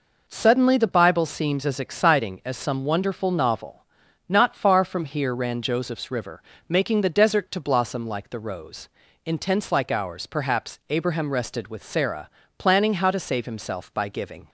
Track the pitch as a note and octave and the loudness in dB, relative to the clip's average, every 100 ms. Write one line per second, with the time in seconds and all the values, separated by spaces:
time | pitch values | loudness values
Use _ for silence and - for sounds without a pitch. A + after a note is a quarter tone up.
0 | _ _ _ - A3 B3 B3+ C4 G#3+ F3+ | _ _ _ 2 4 6 4 4 4 6
1 | F3 E3+ D#3+ - D3+ C#3+ C#3+ C3 C3 - | 6 4 -2 -2 -2 0 -2 -4 -8 2
2 | F3 D3+ G#2+ F#2 B2+ C3 - C3+ C3+ E3 | 4 4 0 -6 -10 -6 -4 -2 0 0
3 | F#3+ F#3 F#3+ F3+ B2+ A2 C2 - _ _ | -2 -2 -2 2 2 0 -6 -18 _ _
4 | _ _ - G3+ A#3+ - G3+ F#3+ F#3 F3+ | _ _ 0 2 2 2 4 4 2 -4
5 | D3+ D3 C3+ B2 B2 A#2+ A#2 B2 B2+ A#2 | -4 -2 -2 0 -2 -2 -2 -2 -2 -8
6 | - B2 G2 E2 _ - _ F3 F#3+ G#3+ | -6 -6 -6 -16 _ -20 _ 0 2 2
7 | F#3+ E3 G#3+ G#3 - F3+ D3 B2+ A#2+ A#2+ | 2 4 4 2 -2 -8 2 2 2 -4
8 | A#2 G#2 - A#2 G#2+ F2+ D#2 - - _ | -6 -8 -8 -8 -8 -8 -12 -18 -20 _
9 | _ _ - E3 - G3 - D3+ B2+ A2 | _ _ -6 -4 0 -2 0 -2 0 -2
10 | F#2+ E2 - D#3 C3+ A#2 - - _ D#3 | -2 -8 -6 -4 0 -2 -2 -18 _ -2
11 | F3 D#3+ D3 C3 A#2+ B2 G2+ G#2+ - E3 | -2 -2 -2 -2 -4 -8 -8 -12 -4 -2
12 | C3 D#2 D2 _ _ _ F#3+ F#3+ G#3+ F#3 | -2 -4 -12 _ _ _ 2 4 2 0
13 | F#3 F#3 - B2+ A#2+ A2 - F#2 - - | 0 -2 -4 -4 -4 -8 -8 -8 -6 -6
14 | G#2 A2+ F#2+ E2+ F2+ | -4 -6 -8 -12 -18